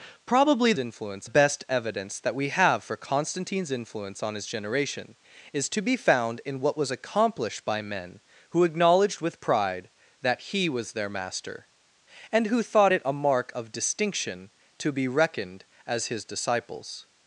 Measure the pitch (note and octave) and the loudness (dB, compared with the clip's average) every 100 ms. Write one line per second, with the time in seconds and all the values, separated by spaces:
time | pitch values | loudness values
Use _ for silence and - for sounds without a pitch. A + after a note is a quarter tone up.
0 | - - - B3 C#4+ B3+ A#3+ F#3 A#2+ - | -20 -20 2 4 6 6 4 4 -2 -6
1 | G#2+ G2 - D3 C#3+ - - B2+ A2 G#2 | -8 -8 2 4 4 2 -2 -2 0 -6
2 | F#2+ - B2+ B2 C#3+ F3 F3+ A#2 - A2 | -8 -4 -4 -2 -2 4 4 4 -2 -8
3 | - C#3 D#3 F3+ F3+ F#3+ D#3+ B2+ A2+ A2 | -2 -2 0 -6 -4 -4 -4 -6 -6 -10
4 | G2+ G2 A2 G#2+ - A2+ G#2 C3 C#3 - | -10 -6 -6 -6 -6 -6 -4 -2 -2 -6
5 | G2 A2+ _ - - D3 C3 G#3+ G3+ B3+ | -14 -20 _ -20 -8 -4 -2 -2 0 2
6 | - C3+ A#2 A#2 - C3+ C#3+ D3 C3 B2+ | 4 4 2 -4 -8 -2 -2 0 -4 -4
7 | - G#3 A3+ F#3 G#2+ - - G#2+ G#2 G2+ | -4 0 0 0 -6 -4 -4 -4 -4 -8
8 | F2+ F#2+ _ _ _ E3+ F3 D#3+ E3+ F#3 | -10 -16 _ _ _ 2 2 4 6 6
9 | G3+ - E3 - - A#2 G2 F#2 F2+ _ | 4 0 -6 -4 0 2 2 -4 -12 _
10 | _ _ B2+ B2 - G3 F3 B2 G#2+ A2 | _ _ -2 -2 -4 -2 0 -2 -4 -6
11 | G2+ G2+ F#2 - - - _ _ _ _ | -6 -6 -8 -8 -10 -14 _ _ _ _
12 | _ - - A3+ G#3+ A#3+ G#3 A3 G3 F#3 | _ -20 -2 0 2 0 2 4 6 4
13 | C3 C#3+ C#3+ B2+ A#2+ B2 A2+ A#2 - - | 0 0 2 2 0 -8 -8 -6 -6 -2
14 | G#2 - - F#2 F#2+ _ _ _ D#3 C3+ | -2 -2 -6 -8 -14 _ _ _ -4 -2
15 | C3 C3 D#3+ - F#2 F#2+ - _ - A#2+ | -2 2 2 0 -10 -12 -20 _ -6 -4
16 | - A2+ - G2+ - A#2+ - C#2 - - | -4 -6 -8 -6 -2 -2 -4 -14 -12 -16
17 | - _ | -18 _